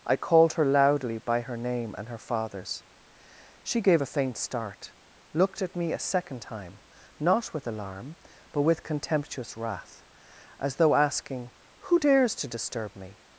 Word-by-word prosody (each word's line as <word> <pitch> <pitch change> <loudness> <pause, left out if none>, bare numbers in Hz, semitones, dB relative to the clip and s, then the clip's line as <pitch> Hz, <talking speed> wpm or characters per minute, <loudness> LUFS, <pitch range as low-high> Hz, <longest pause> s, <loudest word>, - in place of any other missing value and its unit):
I - - +3
called 165 -1 +6
her 155 -3 +2
loudly 140 -4 +3
by 120 +1 0
her 120 0 -7
name 120 -2 -4
and 105 +3 -10
her 120 - -8
father's; 110 -5 -5 0.8
she 230 -3 -1
gave 170 -7 +6
a 140 - -1
faint 135 -3 -2
start, 115 -5 -5 0.4
looked 190 +5 +1
at 185 - -4
me 170 -2 -2
a - - -2
second 175 -10 -2
time, 105 -3 -11 0.4
not 185 +8 +2
with 145 -6 -6
alarm, 105 - -8 0.3
but 145 -2 0
with 165 +1 +3
contemptuous 145 -5 -4
wrath, 115 -5 -8 0.5
as 135 -1 -3
though 160 -3 +5
asking 130 -4 0 0.3
'Who 360 -4 +3
dares 270 -5 +5
to 140 - -4
disturb 115 -2 -5
me? 95 +1 -15
135 Hz, 160 wpm, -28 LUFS, 115-165 Hz, 0.8 s, called